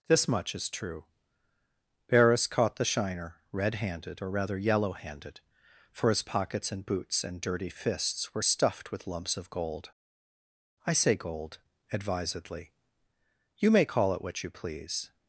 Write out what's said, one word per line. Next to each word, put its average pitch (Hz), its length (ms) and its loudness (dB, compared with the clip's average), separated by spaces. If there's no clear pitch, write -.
This 160 200 6
much 101 280 0
is 95 120 -6
true: 82 380 -8
Barris 120 380 6
caught - 300 2
the 117 80 0
Shiner, 90 640 -4
red 101 240 0
handed, 95 480 -6
or 95 80 -4
rather 98 280 -2
yellow 107 360 2
handed, - 480 -12
for - 180 2
his 107 140 2
pockets - 480 -2
and 98 140 -8
boots - 380 -2
and 90 180 -8
dirty 90 280 -4
fists - 640 -4
were 107 80 -2
stuffed - 500 0
with - 160 -8
lumps 87 300 -6
of 90 120 -10
gold. 80 420 -6
I 165 80 0
say 127 220 4
gold, 80 440 -8
advisedly. 87 800 -6
You 214 140 6
may 202 140 8
call 98 280 2
it 87 80 -2
what 87 220 -6
you 85 80 -8
please. 78 600 -8